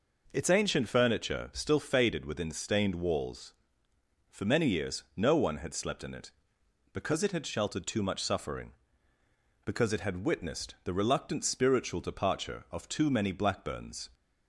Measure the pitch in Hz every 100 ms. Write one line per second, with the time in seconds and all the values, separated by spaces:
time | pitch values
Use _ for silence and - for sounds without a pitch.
0 | _ _ - 135 - 190 208 160 110 123
1 | 120 107 - 65 60 - - 147 - 131
2 | 117 80 67 76 80 - - 104 101 87
3 | 87 78 64 60 - _ _ _ _ _
4 | _ _ _ - 98 151 151 85 67 -
5 | - - 117 160 92 76 78 - 82 73
6 | 71 64 - _ _ _ _ _ _ -
7 | - 156 196 - - - 104 98 - 113
8 | 95 - - 101 - 65 58 - _ _
9 | _ _ _ _ _ _ - 98 113 104
10 | 104 90 120 175 82 - - - - 92
11 | 107 139 - 151 - - 131 123 - 87
12 | 87 - 98 80 - 58 - 85 - -
13 | 151 120 101 87 101 95 76 60 58 58
14 | - _ _ _